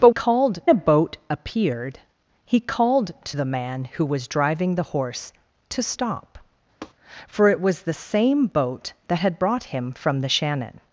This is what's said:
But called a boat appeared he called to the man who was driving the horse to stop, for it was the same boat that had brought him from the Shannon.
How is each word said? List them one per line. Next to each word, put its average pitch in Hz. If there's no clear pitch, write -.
But 240
called 240
a 320
boat 160
appeared 135
he 240
called 233
to -
the 135
man 127
who 165
was 139
driving 160
the 170
horse 131
to 254
stop, -
for 208
it 165
was 180
the 165
same 262
boat 131
that 170
had 175
brought 226
him 127
from 139
the 135
Shannon. 139